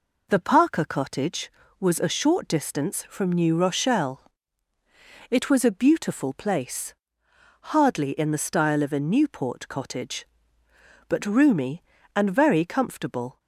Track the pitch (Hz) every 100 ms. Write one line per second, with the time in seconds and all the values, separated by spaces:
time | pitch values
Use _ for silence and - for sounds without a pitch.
0 | _ _ _ 196 - 285 339 - 151 -
1 | 135 - 147 - - _ _ _ 185 170
2 | 226 - 294 359 - 160 - 151 156 -
3 | - - 185 175 165 165 180 - 262 226
4 | 135 131 _ _ _ _ _ _ _ _
5 | - - - 240 - 269 240 190 262 320
6 | - - 135 - 208 175 123 - - _
7 | _ _ _ _ _ _ - 311 277 -
8 | 139 147 151 151 - 175 151 151 143 147
9 | 147 240 302 - 127 - - 139 - 127
10 | - - - _ _ _ _ _ _ _
11 | _ - 202 220 294 175 127 160 _ _
12 | _ - 208 190 302 160 170 - - -
13 | 127 127 123 _